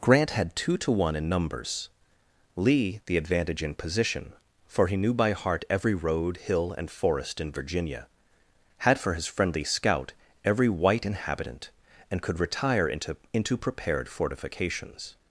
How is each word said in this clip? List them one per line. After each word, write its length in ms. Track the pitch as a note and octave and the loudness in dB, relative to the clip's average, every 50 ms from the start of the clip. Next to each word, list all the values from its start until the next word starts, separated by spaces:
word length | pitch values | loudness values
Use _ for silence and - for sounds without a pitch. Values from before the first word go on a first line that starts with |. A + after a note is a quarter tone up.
Grant 300 | - A#2 B2+ C#3+ D#3 - | 8 6 6 6 6 0
had 240 | - A2 F2+ E2 - | 0 -2 -2 -2 -4
two 220 | - - - F3 | -4 0 0 0
to 140 | - - - | 0 2 2
one 240 | A#2 G2+ F2+ D#2+ D#2 | 2 4 2 2 2
in 140 | D2+ D#2 D#2+ | 0 0 0
numbers; 600 | F#2 F2+ F2 D#2 - A#1+ - - - - - - _ _ _ _ _ _ _ _ _ _ _ _ _ | 2 2 0 0 -4 -6 -6 -6 -8 -8 -8 -12 _ _ _ _ _ _ _ _ _ _ _ _ _
Lee 460 | F2+ F#2+ B2 C#3+ C#3+ A2+ F#2+ G2+ A2 _ | 0 2 4 4 4 2 -2 -4 -8 _
the 120 | - F2+ | -2 0
advantage 440 | E2 D#2+ E2 F2+ F2 E2+ E2+ E2 - | 0 2 2 0 0 0 -2 -4 -4
in 140 | D#2+ D2+ - | -4 -6 -6
position, 580 | - - E2 E2+ A2 A#2 - - - - - - - _ _ _ _ _ | -6 -8 -4 0 0 0 0 -2 -6 -8 -12 -18 -20 _ _ _ _ _
for 200 | _ - - G2 | _ 2 2 4
he 100 | F2+ G2+ | 4 4
knew 160 | F#2+ G2 A#2 B2 | 2 2 2 2
by 180 | A#2+ A2+ G#2+ G2+ | 2 2 2 0
heart 300 | - - F#2+ E2+ D#2 - - | 0 0 -2 -2 -2 0 -2
every 240 | G2 F#2+ - A2+ G#2 | -2 0 2 0 0
road, 440 | F2 D#2+ D#2+ D#2+ E2 E2 F2+ F2 | 2 0 0 0 2 0 -2 -4
hill 360 | - - - G2 E2+ E2+ F2 E2 | -6 -2 0 0 0 0 -2 -4
and 140 | - E2+ D#2 | -6 -8 -10
forest 500 | - - - F2+ D#2 C#2 C2 - - - | -6 0 2 2 2 2 -2 -6 -8 -6
in 120 | D#2+ D#2 | -6 -6
Virginia, 560 | C#2 D2 C#2+ C#2 E2 F2+ E2+ D#2 C2 A#1+ - _ _ _ _ _ _ _ _ _ _ _ _ _ _ _ | -6 -8 -8 -2 -2 -2 -2 -2 -6 -8 -12 _ _ _ _ _ _ _ _ _ _ _ _ _ _ _
had 200 | - B2 C3+ C3 | 4 4 4 4
for 140 | - G2 E2+ | 2 -2 -2
his 140 | E2 D#2+ | -2 -4
friendly 360 | - - - G2+ F#2 D#2+ D2+ D2 | -6 0 2 2 2 2 -2 -2
scout 500 | - - - - A2 F2 C2+ C2 - - _ _ _ _ _ - | -2 -4 0 2 2 2 2 -2 -8 -16 _ _ _ _ _ 0
every 260 | G2+ G#2 A#2 B2+ A#2 | 0 2 4 4 2
white 360 | G2 D#2 E2+ F#2+ G#2+ A#2 - | 2 4 4 4 4 4 0
inhabitant, 640 | G#2 G#2 F2+ - - C#2+ - - - B1+ - - - _ _ _ _ - - - _ | -4 -6 -4 -4 -4 -4 -4 -4 -8 -8 -12 -16 -20 _ _ _ _ -20 -20 -8 _
and 140 | F2+ F2+ - | -6 -4 -2
could 160 | - F2+ E2 | -4 0 0
retire 480 | F2 - - - - C3+ B2+ G#2 E2+ | 0 -2 0 -2 0 2 2 2 2
into 280 | C2 B1+ D#2 - - D2+ _ - _ | 0 -2 -4 -4 -8 -8 _ -10 _
into 240 | - A2+ G#2 - B2+ | -2 -2 0 0 -2
prepared 520 | - - - - - - E2+ D#2 C2+ B1 - | -2 -2 -6 -6 -4 -2 -2 -2 -2 -2 -8
fortifications. 1080 | - - E2+ D2 D2+ - - - - - F#2 E2+ - - - - - - - - - _ _ _ | -4 -2 -2 -2 -2 -6 -10 -12 -4 -4 -4 -2 -2 -6 -10 -12 -14 -16 -16 -16 -16 _ _ _